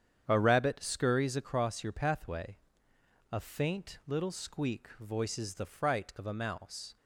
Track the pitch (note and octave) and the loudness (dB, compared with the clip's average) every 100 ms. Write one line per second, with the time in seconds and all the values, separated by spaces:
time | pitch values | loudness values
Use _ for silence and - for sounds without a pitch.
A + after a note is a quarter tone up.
0 | _ _ - G#2+ A2+ B2 C#3 - - - | _ _ 2 6 8 8 6 -2 -8 0
1 | C3 B2+ C3+ C3+ - B2+ A#2 - A2 - | 4 4 2 -2 -2 0 0 -2 -6 -2
2 | D3 D#3 - E2+ F2 G2 _ _ _ _ | -2 -2 -4 -6 -6 -12 _ _ _ _
3 | _ _ _ A2+ - - D3 F#3+ F3 - | _ _ _ -6 -6 -2 0 0 -8 -16
4 | - D3 F#3 - - - C#3+ G#2+ - - | -4 -2 -2 -6 -10 -2 -2 -2 -8 -16
5 | G#2+ A2 A2+ - G#2 F#2+ G#2 - D3 A#2+ | -4 -2 -2 -4 -6 -6 -8 0 2 2
6 | - - G2+ G#2+ A2+ F2 - - - - | -2 -8 -6 -4 -4 -4 -10 -14 -14 -16